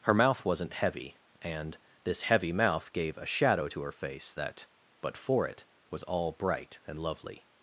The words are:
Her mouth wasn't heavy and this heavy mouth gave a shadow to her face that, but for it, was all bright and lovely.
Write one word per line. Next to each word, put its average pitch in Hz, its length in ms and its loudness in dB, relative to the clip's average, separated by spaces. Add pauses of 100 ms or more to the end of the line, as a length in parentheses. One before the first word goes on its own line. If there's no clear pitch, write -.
Her 110 120 4
mouth 123 320 6
wasn't 87 280 0
heavy 71 440 -2 (240)
and 78 360 -6 (260)
this 90 200 -2
heavy 92 280 4
mouth 90 420 2
gave 80 240 -2
a 78 80 -10
shadow 95 420 2
to 73 140 -6
her 71 100 -6
face - 420 -8
that, - 340 -8 (340)
but - 160 -4
for 113 300 0
it, - 180 -10 (260)
was 78 120 -8
all 87 280 -2
bright 80 560 -2
and 76 120 -8
lovely. 80 480 -6 (160)